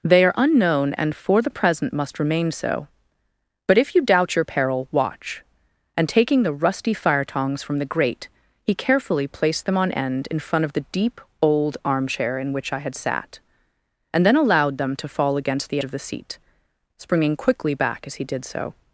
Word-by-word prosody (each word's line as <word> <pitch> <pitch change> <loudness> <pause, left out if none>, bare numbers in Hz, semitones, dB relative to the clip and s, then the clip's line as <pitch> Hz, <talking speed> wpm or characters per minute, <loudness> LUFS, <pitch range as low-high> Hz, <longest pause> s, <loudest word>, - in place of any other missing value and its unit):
"They 180 +1 +7
are 180 - +4
unknown, 175 - +3
and 155 -1 -1
for 200 +4 +3
the 290 - -3
present 175 -5 0
must 145 0 -5
remain 160 +2 0
so. - - -4 0.8
But 190 - +6
if 270 +10 +4
you 360 - +7
doubt 180 - +3
your 165 -2 +2
peril, 130 -3 -1
watch" - - -2 0.5
and 165 -1 +2
taking 240 - +4
the 160 - 0
rusty 170 +9 0
fire 150 -8 +1
tongs 135 0 -4
from 145 -1 -3
the 145 - -2
grate - - -2 0.3
he 210 - 0
carefully 185 - +1
placed 155 +2 -1
them 190 -1 0
on 185 0 +1
end 135 0 -3
in 160 - -2
front 160 +1 -1
of 155 - -1
the 145 -1 -4
deep 220 +6 -2 0.2
old 150 -1 +2
armchair 135 -2 -1
in 135 +1 -4
which 135 0 -5
I 135 - -2
had 135 -2 -7
sat, - - -5 0.7
and 165 +3 +4
then 225 +8 +7
allowed 155 - +4
them 135 -1 -2
to 150 +2 -8
fall 140 -1 0
against 140 -1 -2
the 140 0 -2
of 135 - -9
the 135 - -5
seat, - - -10 0.6
springing 155 -3 +1
quickly 230 - 0
back 135 +1 -2
as 140 - -10
he 135 - -6
did 130 -1 -6
so. - - -7
150 Hz, 195 wpm, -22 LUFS, 140-185 Hz, 0.8 s, They